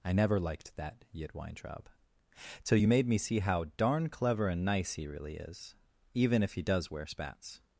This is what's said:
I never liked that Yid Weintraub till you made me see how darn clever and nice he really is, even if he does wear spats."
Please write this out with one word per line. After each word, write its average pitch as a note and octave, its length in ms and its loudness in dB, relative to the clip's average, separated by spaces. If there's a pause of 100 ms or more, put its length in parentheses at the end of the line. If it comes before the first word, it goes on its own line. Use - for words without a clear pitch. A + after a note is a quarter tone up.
I F2+ 100 0
never G#2 260 4
liked D#2+ 360 -6
that D2+ 360 -10
Yid D#2 220 -10
Weintraub - 560 -12 (720)
till A2+ 140 6
you G#2+ 120 6
made B2 220 6
me A2+ 100 2
see A2+ 220 -2
how F2+ 260 0 (100)
darn D3+ 340 0
clever A2+ 400 0
and F2 160 0
nice G2 300 0
he D#2 120 -8
really D2 300 -10
is, D#2+ 380 -14 (400)
even A#2+ 280 4
if G2 120 0
he F#2 80 -4
does F#2 280 0
wear D2+ 160 -8
spats." - 540 -12 (200)